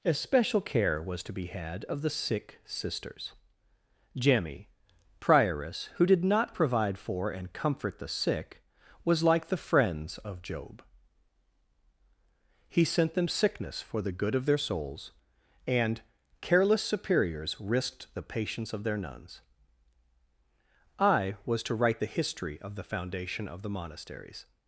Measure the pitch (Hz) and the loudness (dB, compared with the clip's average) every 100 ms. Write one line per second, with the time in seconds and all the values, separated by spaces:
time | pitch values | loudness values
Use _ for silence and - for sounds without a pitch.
0 | 185 147 - 262 220 208 - 120 98 78 | 0 -2 2 2 4 0 2 2 2 0
1 | 85 90 - 98 87 95 82 90 - 143 | -2 -6 -6 -8 -6 -6 -6 -8 -6 -4
2 | 151 - - 104 - - - - 90 - | -2 -4 -2 -4 -4 -20 -12 -6 -6 -6
3 | - - - - _ _ _ _ _ _ | -10 -12 -16 -18 _ _ _ _ _ _
4 | _ 127 131 120 80 69 - _ _ _ | _ 0 4 4 2 -10 -16 _ _ _
5 | _ _ - 151 104 76 73 - - - | _ _ 6 6 6 0 -6 -8 -14 2
6 | 175 185 190 208 240 - 147 120 104 98 | 6 6 6 2 0 0 2 2 0 -2
7 | - 92 98 87 90 - 151 139 104 - | -4 -4 -4 -4 -8 -2 -2 0 -4 -6
8 | - - - 92 - - _ _ - - | -8 -2 0 0 -4 -16 _ _ -20 -6
9 | - 165 165 165 - 185 - 151 107 78 | 0 4 6 4 2 -6 4 4 6 2
10 | 78 - 104 87 - 76 67 - - - | -6 -10 -10 -10 -8 -8 -8 -16 -20 -20
11 | _ _ _ _ _ _ _ _ _ _ | _ _ _ _ _ _ _ _ _ _
12 | _ _ _ _ _ _ _ - 160 - | _ _ _ _ _ _ _ 2 4 4
13 | 165 - 175 - 208 - 76 - - 113 | 2 2 0 2 0 0 -8 -8 -6 -4
14 | 98 92 104 127 135 147 - 87 71 71 | -2 -2 0 0 2 0 0 -4 -4 -10
15 | - _ _ _ _ _ - 123 113 113 | -16 _ _ _ _ _ -2 2 2 -2
16 | _ _ _ _ - 180 202 214 - 202 | _ _ _ _ 2 4 6 2 0 -6
17 | - 170 92 78 78 - 101 123 - - | 2 2 2 -2 -8 -8 -2 -2 -2 -10
18 | - - - 117 110 - 113 107 110 107 | -12 -12 -6 -6 -4 -6 -6 -4 -2 -2
19 | 82 60 85 - _ _ _ _ _ _ | -4 -10 -16 -20 _ _ _ _ _ _
20 | _ _ _ _ _ _ _ _ _ - | _ _ _ _ _ _ _ _ _ 0
21 | 202 143 95 104 - 117 - 113 117 113 | 2 4 0 -4 -2 -2 0 2 2 2
22 | 104 - 151 - 82 76 101 101 - 101 | -2 -2 -4 -4 -8 -8 -10 -10 -6 -6
23 | 90 90 90 - 98 90 104 98 85 76 | -4 -6 -6 -6 -8 -8 -6 -6 -6 -12
24 | - 57 50 - - _ | -12 -14 -12 -16 -20 _